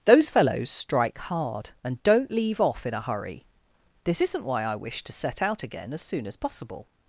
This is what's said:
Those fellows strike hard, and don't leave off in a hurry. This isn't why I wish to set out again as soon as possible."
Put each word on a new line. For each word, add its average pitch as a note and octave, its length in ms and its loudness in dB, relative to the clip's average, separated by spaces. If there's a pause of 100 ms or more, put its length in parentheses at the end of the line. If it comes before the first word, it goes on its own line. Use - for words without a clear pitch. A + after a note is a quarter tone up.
Those D4 240 8
fellows A#2+ 400 2
strike - 480 0
hard, B2 540 -6 (120)
and B2 200 -6
don't A#3+ 280 4
leave A3 300 -2
off E3 260 2
in A#2 80 -4
a A2 80 -6
hurry. G2+ 440 -8 (580)
This E3+ 180 0
isn't F4+ 240 0
why A#2+ 180 -2
I A2 120 -4
wish G#2 300 -10
to - 60 -8
set - 300 -4
out G#3 220 -4
again G#2+ 300 -12
as D#3 80 -4
soon B2+ 260 -6
as G2 80 -8
possible." - 520 -10 (200)